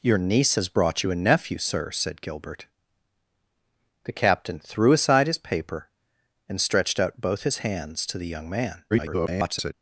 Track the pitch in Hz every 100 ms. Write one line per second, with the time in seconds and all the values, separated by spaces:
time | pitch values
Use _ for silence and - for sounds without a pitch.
0 | 123 104 92 113 139 - 92 107 85 -
1 | 95 87 98 110 - 85 - 87 78 -
2 | 90 80 - 78 80 78 - _ _ _
3 | _ _ _ _ _ _ _ _ _ _
4 | - - 107 90 - 82 - - 117 151
5 | - 135 143 160 - 85 - 80 - _
6 | _ _ _ _ - 95 - 101 90 -
7 | 92 - 92 101 147 - 113 92 78 80
8 | - 92 87 80 80 101 120 85 _ 117
9 | 78 90 85 90 87 - 85 -